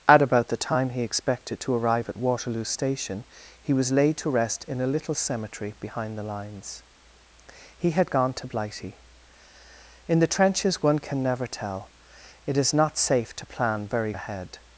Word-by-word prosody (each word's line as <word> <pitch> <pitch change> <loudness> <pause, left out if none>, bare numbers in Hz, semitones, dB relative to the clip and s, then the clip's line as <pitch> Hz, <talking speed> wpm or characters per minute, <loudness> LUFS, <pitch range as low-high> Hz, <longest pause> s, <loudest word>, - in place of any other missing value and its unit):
At 150 +1 +12
about 125 -4 +4
the 115 - -1
time 130 +3 +1
he 125 0 -4
expected 125 +2 -2
to 130 - -1
arrive 115 -1 +1
at - - -7
Waterloo 120 -2 -1
Station 135 -4 -3 0.4
he 145 - 0
was 130 -1 +2
laid 145 +3 +4
to 155 - -2
rest 115 -6 0
in 130 -2 -5
a 130 - 0
little 155 +3 -2
cemetery 110 -4 -3
behind 110 +1 -7
the 105 - -7
lines. 105 -1 -9 0.9
He 175 0 +1
had 180 +1 +2
gone 130 -1 +2
to 125 - -8
Blighty. 110 -4 -7 1.1
In 165 -1 +4
the 165 - +6
trenches 190 -1 +3
one 150 0 +4
can 140 -2 -4
never 125 -1 -1
tell, 100 -3 -8 0.5
it 140 -1 -2
is 140 +1 +4
not 155 0 +3
safe 120 -3 +2
to - - -9
plan 110 -4 -2
very 110 -1 -2
ahead. 95 -2 -9
125 Hz, 175 wpm, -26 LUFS, 110-140 Hz, 1.1 s, At